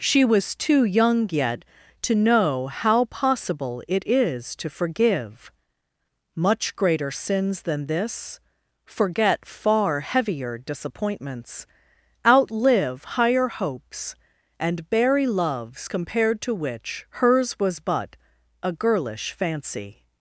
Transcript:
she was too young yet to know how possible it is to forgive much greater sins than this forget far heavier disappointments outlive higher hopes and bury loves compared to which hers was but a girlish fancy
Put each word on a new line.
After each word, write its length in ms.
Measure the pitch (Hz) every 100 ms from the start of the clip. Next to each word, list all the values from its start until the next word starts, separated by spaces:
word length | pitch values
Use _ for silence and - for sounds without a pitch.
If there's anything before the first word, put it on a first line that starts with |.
she 240 | - 277
was 300 | 254 214 -
too 280 | - - 285
young 460 | 226 190 233 233 214
yet 340 | 156 123 120 _ _ - _
to 140 | -
know 500 | 214 214 233 175 131
how 400 | 131 - 220 226
possible 800 | 247 - 262 262 - 151 131 123 -
it 140 | 190 -
is 480 | 262 208 127 -
to 120 | - 160
forgive 840 | - 170 160 226 170 110 110 - _ _ _ _ _ _ _ _
much 400 | - 180 220 -
greater 360 | - 190 156 139
sins 500 | - - 196 196 190
than 240 | - 147
this 540 | 143 160 226 - - - _ _ _ _
forget 600 | - - 196 170 214 165
far 540 | - - 214 214 196 143
heavier 580 | 143 254 220 147 123 117
disappointments 1080 | 127 147 143 - 208 208 139 123 120 - - _ _ _ _ _
outlive 760 | 233 269 254 220 262 233 139 127 - -
higher 320 | 233 254 254
hopes 640 | - 170 131 _ - - - _ _ _ _
and 320 | 170 170 160
bury 380 | 226 247 277 269
loves 600 | 196 165 131 117 131 -
compared 560 | 180 170 226 220 226
to 100 | -
which 540 | 208 147 117 - - - -
hers 360 | 247 254 254 -
was 200 | 196 175
but 380 | - 151 101 - _ _ _ _
a 100 | 185
girlish 600 | 170 226 208 127 107 -
fancy 720 | - 175 156 - 120 101 - _ _